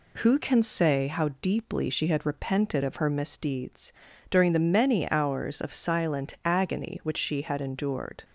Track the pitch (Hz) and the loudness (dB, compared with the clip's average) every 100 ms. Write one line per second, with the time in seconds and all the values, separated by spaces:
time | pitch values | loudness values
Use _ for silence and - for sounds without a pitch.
0 | _ - 226 285 - 240 226 - 170 139 | _ 0 4 4 4 2 4 2 4 4
1 | 139 165 151 139 185 214 - 135 135 - | 0 -2 -2 0 -2 -2 -2 -2 -2 0
2 | 175 151 151 - - 190 208 143 135 - | 0 0 0 -4 -2 0 2 0 -2 -2
3 | 151 143 147 - 147 131 127 - - - | -2 0 -4 -4 -4 -4 -6 -10 -14 -14
4 | - - - 185 180 165 165 190 269 208 | -20 -20 0 4 6 4 4 4 4 2
5 | - 156 147 135 123 - - - - 170 | 2 0 0 -2 -4 -6 -6 -4 -2 0
6 | 165 139 135 - 170 180 190 - - - | 0 -4 -6 -6 -2 0 0 -4 -6 -6
7 | 156 151 - 143 143 143 135 131 143 135 | -4 -4 -4 -4 -2 -4 -4 -4 -4 -4
8 | - - - | -6 -12 -18